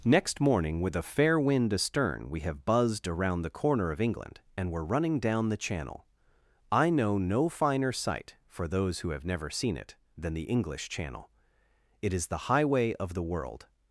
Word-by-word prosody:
Next 160 +7 +4
morning 85 - +3
with 95 0 -1
a 85 - -1
fair 155 - +4
wind 135 -6 +3
astern 95 -7 0
we 80 - -4
have 75 -4 -7
buzzed 110 -3 +2
around 90 0 -1
the 80 - -6
corner 125 - +1
of 90 - -5
England 115 -2 -3 0.2
and 90 -2 -3
were 85 -1 -4
running 150 - +1
down 110 -2 +1
the 105 - -1
Channel. - - -6 0.6
I 155 +4 +6
know 110 -11 +3
no 110 - +2
finer 135 -5 +1
sight, 115 - -4
for 85 - -6
those 95 -1 -1
who 85 - -4
have 70 -2 -6
never 85 -4 -4
seen - - -1
it, - - -14 0.2
than 85 -2 -5
the 80 +3 -6
English 120 -2 -2
Channel. - - -8 0.7
It 105 -3 0
is 90 -2 -1
the - - -5
highway 130 -4 +4
of 95 -3 -7
the 90 - -2
world. 85 0 -6
105 Hz, 190 wpm, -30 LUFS, 85-130 Hz, 0.7 s, I